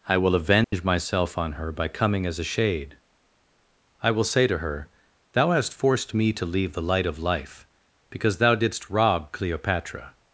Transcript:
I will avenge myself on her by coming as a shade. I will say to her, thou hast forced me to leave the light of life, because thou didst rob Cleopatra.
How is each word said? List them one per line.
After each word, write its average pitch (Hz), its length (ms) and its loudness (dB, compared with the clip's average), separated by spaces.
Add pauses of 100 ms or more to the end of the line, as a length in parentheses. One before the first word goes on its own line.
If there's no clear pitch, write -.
I 95 100 4
will 92 160 4
avenge 92 500 2
myself 90 540 0
on 80 160 -4
her 78 180 -6
by 80 160 -4
coming 101 380 0
as 85 140 -4
a 85 40 -4
shade. 82 540 -4 (1040)
I 113 80 0
will 113 140 2
say 127 240 2
to 98 100 0
her, 76 320 -6 (440)
thou 147 180 2
hast 156 220 0
forced 131 400 0
me 110 200 2
to 101 120 -4
leave 87 300 -2
the 87 80 -4
light 90 240 0
of 78 140 -4
life, 82 480 -4 (420)
because 98 280 -2
thou 117 180 4
didst 110 340 -2
rob 95 420 2
Cleopatra. - 840 -4 (180)